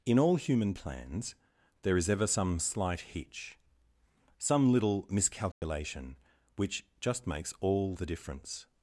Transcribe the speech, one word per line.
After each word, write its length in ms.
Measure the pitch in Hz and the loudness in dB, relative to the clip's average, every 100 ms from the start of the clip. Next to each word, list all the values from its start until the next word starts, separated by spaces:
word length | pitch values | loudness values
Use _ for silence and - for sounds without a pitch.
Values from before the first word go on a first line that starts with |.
In 140 | - 120 | 4 4
all 200 | 160 175 | 6 2
human 360 | - 123 104 | 2 2 2
plans 640 | 92 80 65 64 82 123 - _ _ _ _ | -2 -8 -10 -8 -8 -8 -14 _ _ _ _
there 120 | 95 | 2
is 140 | 90 87 | 2 4
ever 160 | 101 | 2
some 320 | 107 - 92 82 | 2 2 2 0
slight 440 | - 113 92 87 | -2 -2 -2 -4
hitch, 580 | - 87 - - - - _ _ _ _ _ _ _ _ | -8 -12 -12 -14 -16 -18 _ _ _ _ _ _ _ _
some 320 | - 147 131 | 0 4 6
little 340 | 123 107 101 - | 6 4 0 0
miscalculation 1040 | 98 - - 98 - 82 76 76 71 65 67 _ _ _ | 0 0 -2 -6 -4 -6 -4 -6 -10 -14 -16 _ _ _
which 320 | - 101 - _ _ | -4 -4 -4 _ _
just 280 | 123 123 - | -4 -4 -4
makes 260 | 76 - - | -6 -8 -4
all 320 | 95 98 95 | 0 2 0
the 140 | 90 | -4
difference. 640 | 85 82 - 67 - - - _ | -6 -6 -8 -12 -12 -14 -16 _